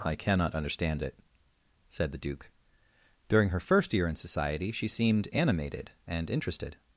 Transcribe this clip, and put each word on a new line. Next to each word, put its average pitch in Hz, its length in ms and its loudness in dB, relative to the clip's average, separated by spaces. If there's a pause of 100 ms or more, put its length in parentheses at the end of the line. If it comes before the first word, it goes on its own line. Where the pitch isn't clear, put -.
"I 80 120 -2
cannot 87 380 2
understand 78 480 -2
it," 67 160 -6 (720)
said 78 220 -4
the 69 60 -10
duke. 71 340 -8 (800)
"During 107 200 6
her 90 120 0
first - 320 2
year 90 140 4
in 80 100 0
society 78 540 -2
she 110 160 -4
seemed 110 440 2
animated 90 580 0 (160)
and 82 240 -4
interested. 101 480 -4 (200)